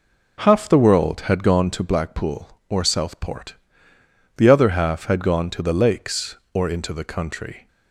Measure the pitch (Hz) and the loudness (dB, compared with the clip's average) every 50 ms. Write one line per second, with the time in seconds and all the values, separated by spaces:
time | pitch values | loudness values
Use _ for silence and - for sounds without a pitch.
0 | _ _ _ _ _ _ _ - - 208 214 208 - - - 147 120 107 98 87 | _ _ _ _ _ _ _ -2 2 2 2 2 2 2 4 6 6 6 6 6
1 | 82 80 - - - - 98 92 101 101 90 90 90 90 - - 95 - 95 80 | 2 0 -4 -6 -2 -2 -2 2 2 2 2 4 2 0 -4 -6 -4 -2 -2 -2
2 | 80 - _ - 98 78 71 - - _ - _ _ _ 107 95 87 - - 98 | -2 -4 _ -6 -6 -6 -6 -8 -12 _ -20 _ _ _ -6 -4 -2 -2 -2 -2
3 | 78 82 - _ - - - - - - - _ _ _ _ _ _ _ _ _ | -4 -6 -8 _ -12 -10 -10 -12 -14 -20 -20 _ _ _ _ _ _ _ _ _
4 | _ _ _ _ _ _ _ - 113 120 139 143 135 104 87 90 85 82 80 - | _ _ _ _ _ _ _ 4 6 6 6 6 4 2 2 0 -2 -2 -4 -6
5 | - - 98 92 90 92 85 82 85 87 - - 82 85 82 87 117 120 95 - | -4 -4 -4 -2 0 0 0 0 -2 -4 -6 -6 -4 -2 0 2 2 0 0 -2
6 | _ - - - - - - _ _ _ _ 95 92 82 85 85 82 - 82 80 | _ -10 -8 -8 -8 -10 -16 _ _ _ _ -4 -4 -2 -4 -6 -8 -8 -10 -10
7 | 80 - - 95 82 80 - - - 73 73 - _ _ _ _ _ _ | -10 -8 -8 -8 -8 -8 -10 -12 -12 -14 -16 -18 _ _ _ _ _ _